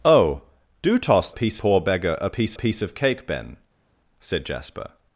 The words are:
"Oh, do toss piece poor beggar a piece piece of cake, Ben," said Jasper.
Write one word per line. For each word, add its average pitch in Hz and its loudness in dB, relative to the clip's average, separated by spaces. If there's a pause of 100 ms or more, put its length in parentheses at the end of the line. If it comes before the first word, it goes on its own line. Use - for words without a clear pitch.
"Oh, 95 4 (400)
do 220 2
toss 113 2
piece - -2
poor 98 2
beggar 90 0
a 98 -2
piece 110 -2
piece 107 -2
of 101 -8
cake, 131 -2
Ben," 60 -8 (640)
said 78 -6
Jasper. - -10 (240)